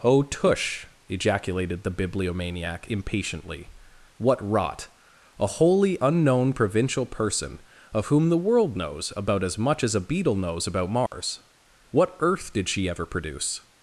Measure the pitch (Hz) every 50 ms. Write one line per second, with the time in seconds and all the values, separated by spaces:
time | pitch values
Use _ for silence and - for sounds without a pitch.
0 | - 120 131 139 143 139 - - - 185 - - - - - - - - - _
1 | _ - 95 92 - 110 104 - - - 90 92 92 87 90 87 - 98 90 -
2 | 95 90 87 98 95 90 87 90 87 87 87 90 85 85 85 - - - 113 101
3 | - - - 101 92 - - 78 - 85 80 78 87 - - - - - - -
4 | - _ _ _ 110 127 127 - 107 101 107 104 90 73 - - - - _ _
5 | _ _ _ _ _ _ _ - 101 101 - - 160 175 185 196 202 196 180 -
6 | 123 139 165 170 160 139 127 127 127 135 127 - 120 98 101 110 123 135 - 139
7 | 123 - - - 110 104 - - 73 69 - - - - - - - - - 107
8 | 107 - 147 151 160 165 170 170 175 208 240 240 220 156 98 92 85 73 73 78
9 | - - - 104 101 107 101 98 95 90 82 104 110 135 151 - - 113 107 104
10 | 87 - 151 185 185 151 107 98 92 85 82 85 - 101 87 98 90 90 110 123
11 | 127 - - - - - - - _ _ _ _ _ _ _ _ _ _ - 139
12 | 185 180 - - - 175 190 - - - - 107 92 - - 101 95 90 87 -
13 | 85 - - 90 78 80 67 73 - - - - - _ _ _